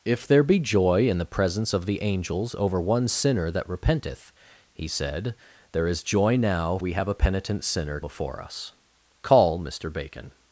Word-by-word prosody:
"If 120 Hz, +1 st, -1 dB
there 140 Hz, 0 st, +7 dB
be 185 Hz, +7 st, +4 dB
joy 105 Hz, -, +3 dB
in 95 Hz, -8 st, +1 dB
the 85 Hz, -, -5 dB
presence 100 Hz, +3 st, 0 dB
of 90 Hz, -3 st, -2 dB
the 100 Hz, 0 st, -3 dB
angels 95 Hz, +1 st, -3 dB
over 95 Hz, -3 st, -1 dB
one 115 Hz, +7 st, +1 dB
sinner 120 Hz, -, +2 dB
that -, -, -5 dB
repenteth," 130 Hz, -, -3 dB, 0.4 s
he 80 Hz, -, -9 dB
said, 80 Hz, +9 st, -3 dB, 0.4 s
"there 80 Hz, +1 st, 0 dB
is 85 Hz, -1 st, -1 dB
joy 105 Hz, +5 st, +2 dB
now, 95 Hz, -6 st, 0 dB
we 90 Hz, -2 st, -4 dB
have 95 Hz, +3 st, -2 dB
a 100 Hz, -, -2 dB
penitent 95 Hz, +1 st, -2 dB
sinner 75 Hz, -5 st, -1 dB
before -, -, -8 dB
us. -, -, -10 dB, 0.5 s
Call 80 Hz, 0 st, +6 dB
Mister 80 Hz, -6 st, -8 dB
Bacon." -, -, -11 dB
95 Hz, 175 wpm, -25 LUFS, 85-115 Hz, 0.5 s, there